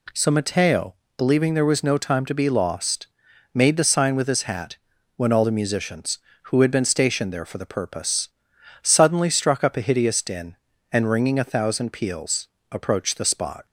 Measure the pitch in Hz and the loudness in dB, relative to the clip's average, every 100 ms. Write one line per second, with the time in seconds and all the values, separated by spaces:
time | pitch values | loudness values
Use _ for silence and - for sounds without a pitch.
0 | - - - 147 143 - 180 104 95 _ | -12 -2 2 2 0 2 2 2 -2 _
1 | _ - 127 151 160 156 151 151 147 143 | _ -2 2 2 2 0 0 0 0 -2
2 | - 135 131 143 143 120 87 85 - - | 0 -2 0 -2 0 2 0 -2 -6 -8
3 | - _ _ _ _ 127 131 156 160 - | -10 _ _ _ _ 4 4 4 2 2
4 | 135 135 131 127 - 92 82 - _ _ | 2 0 -2 -2 -4 -8 -10 -16 _ _
5 | _ - 120 113 110 110 101 101 - 80 | _ -2 2 4 4 0 -2 -4 -6 -12
6 | - - _ _ - 127 131 131 127 - | -10 -10 _ _ -2 2 4 2 0 0
7 | 131 - 98 87 82 95 95 - 87 80 | 0 0 -6 -6 -10 -12 -8 -8 -8 -8
8 | - - - _ _ _ - - - - | -6 -6 -6 _ _ _ -20 -8 0 6
9 | 160 175 175 - 156 135 139 - 120 123 | 6 6 0 0 0 0 0 -2 0 0
10 | 117 - - 90 85 - _ _ _ 120 | 0 -2 -6 -10 -10 -18 _ _ _ 0
11 | 113 113 127 135 123 123 110 107 117 - | 2 2 0 0 -2 -2 -2 -4 -6 -6
12 | 104 85 76 - - _ _ 104 - 101 | -6 -6 -6 -8 -8 _ _ -6 0 0
13 | - - - - 78 - - | 0 -2 -4 -2 -6 -8 -16